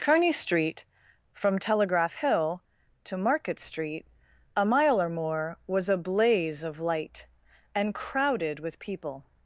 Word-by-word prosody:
Kearney 330 +3 +5
Street 165 - +1 0.5
from 200 -1 0
Telegraph 190 -5 +2
Hill 175 - 0 0.4
to 190 - -6
Market 210 - 0
Street, 160 0 -4 0.5
a 200 - +4
mile 270 +1 +5
or 175 -2 +1
more, 160 0 -4
was 190 0 0
a 195 - +4
blaze 185 -4 +2
of 160 -1 -7
light, 165 - -4 0.5
and 205 +1 0
crowded 235 - -1
with 165 0 -8
people. 150 -9 -9
180 Hz, 135 wpm, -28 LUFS, 160-210 Hz, 0.5 s, Kearney